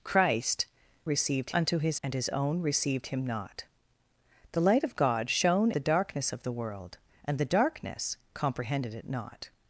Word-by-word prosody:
Christ 170 - +3 0.4
"received 140 -3 +1
unto 170 0 +2
His 160 -2 0
and 135 -1 -4
His 130 -2 -1
own 145 +5 -1
received 140 -4 +1
Him 130 -1 -3
not." 110 -6 -6 0.9
The 165 - +1
light 205 - +5
of 305 - -3
God 120 -4 +2
shone 190 +6 +4
the 185 - -1
darkness 155 -1 +1
of - - -8
the 125 - -4
world, 105 -7 -8 0.3
and 145 -1 -2
"the 150 - +2
darkness 240 - 0 0.2
comprehended 125 -3 -2
it 115 - -12
not." 125 -5 -8
140 Hz, 160 wpm, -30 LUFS, 125-170 Hz, 0.9 s, light